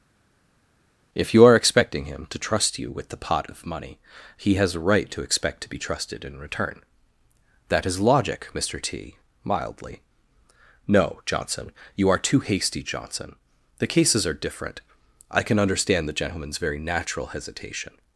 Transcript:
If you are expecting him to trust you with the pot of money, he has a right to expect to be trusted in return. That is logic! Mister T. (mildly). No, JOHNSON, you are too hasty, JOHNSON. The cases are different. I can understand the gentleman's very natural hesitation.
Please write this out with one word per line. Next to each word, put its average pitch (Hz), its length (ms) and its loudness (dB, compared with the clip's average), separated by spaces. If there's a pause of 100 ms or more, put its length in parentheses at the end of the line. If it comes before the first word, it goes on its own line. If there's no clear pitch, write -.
(1120)
If - 200 0
you 110 100 12
are 120 120 12
expecting 95 500 2
him 71 240 -12
to - 80 -10
trust - 400 -2
you - 120 -8
with - 200 -12
the - 80 -10
pot - 320 -2
of - 160 -18
money, 80 320 -10 (400)
he - 160 2
has 92 200 2
a 85 60 -4
right 92 300 2
to - 100 -8
expect - 420 -4
to - 80 -12
be 69 80 -8
trusted - 460 -8
in 69 140 -14
return. - 420 -8 (880)
That 85 180 0
is 90 140 -2
logic! 107 540 2
Mister - 260 -6
T. - 360 -10 (280)
(mildly). 71 560 -6 (880)
No, 98 380 4
JOHNSON, - 460 -6 (240)
you 95 120 4
are 92 100 4
too 131 220 2
hasty, 90 420 -2
JOHNSON. - 540 -10 (420)
The 120 80 0
cases 117 400 2
are 80 80 0
different. - 460 -8 (500)
I - 120 2
can 104 180 2
understand 92 480 2
the 76 60 -6
gentleman's 73 420 -6
very 73 220 -4
natural 82 500 -4
hesitation. - 640 -12 (240)